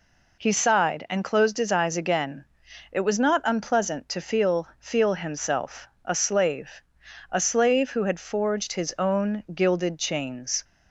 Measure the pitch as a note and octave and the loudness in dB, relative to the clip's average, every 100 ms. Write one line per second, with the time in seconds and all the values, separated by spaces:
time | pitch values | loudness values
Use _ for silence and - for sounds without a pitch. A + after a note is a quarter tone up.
0 | _ _ _ _ A3 G3+ A#3 G#3+ E3 D#3 | _ _ _ _ 0 2 4 4 4 0
1 | - F#3+ F#3+ G#3+ A3 G#3+ A3 F#3 E3+ E3 | -6 -4 0 4 4 2 0 2 2 0
2 | E3 E3+ C#3 C#3+ - _ - - - F#3 | 0 0 0 -8 -18 _ -20 -20 -6 -2
3 | G3 G#3 C4+ E4 - A3+ - A#3 G3+ D3+ | 0 2 2 2 2 -2 2 0 0 -6
4 | - F3+ - A3 G3 E3+ E3 _ - A#3 | -6 -10 -2 0 2 2 -2 _ -4 2
5 | G#3+ F3 E3 D3 - C#3 - - - _ | 2 0 -4 -6 -2 -2 -2 -14 -20 _
6 | - F3 - G3+ F3 C#3 - - _ _ | -6 -4 0 2 2 0 -12 -20 _ _
7 | - - - F#3 - A#3 A#3+ B3+ C4+ A#3+ | -20 -20 -6 -4 0 2 4 4 2 0
8 | G3+ F3 - G#3 G#3 G#3+ - - E3 - | -2 -2 -4 -2 0 -2 -4 -6 -6 -2
9 | F#3+ G3 G3+ G#3+ - E3 F#3 F3+ F3+ E3 | 0 0 0 -4 -8 0 2 2 -2 -4
10 | - D#3 C3+ B2 B2+ - - _ _ | -4 -4 -4 -8 -6 -8 -8 _ _